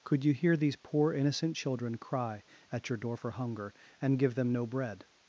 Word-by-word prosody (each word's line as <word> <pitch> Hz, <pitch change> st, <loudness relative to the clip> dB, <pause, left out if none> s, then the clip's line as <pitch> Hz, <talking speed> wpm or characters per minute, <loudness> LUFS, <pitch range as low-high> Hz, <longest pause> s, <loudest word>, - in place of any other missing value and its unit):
Could 145 Hz, -2 st, +1 dB
you 150 Hz, -, +7 dB
hear 170 Hz, +5 st, +4 dB
these 150 Hz, -3 st, +2 dB
poor 150 Hz, +1 st, +2 dB
innocent 145 Hz, +3 st, +1 dB
children 120 Hz, -6 st, -2 dB
cry 115 Hz, -5 st, -4 dB, 0.3 s
at 120 Hz, 0 st, -4 dB
your 125 Hz, -, -1 dB
door 120 Hz, +1 st, -4 dB
for 120 Hz, 0 st, -5 dB
hunger, 115 Hz, -4 st, -6 dB, 0.3 s
and 135 Hz, -1 st, +4 dB
give 135 Hz, -2 st, +4 dB
them 125 Hz, -1 st, +1 dB
no 120 Hz, -1 st, +1 dB
bread?' 120 Hz, -5 st, -4 dB
130 Hz, 205 wpm, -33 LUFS, 120-145 Hz, 0.3 s, you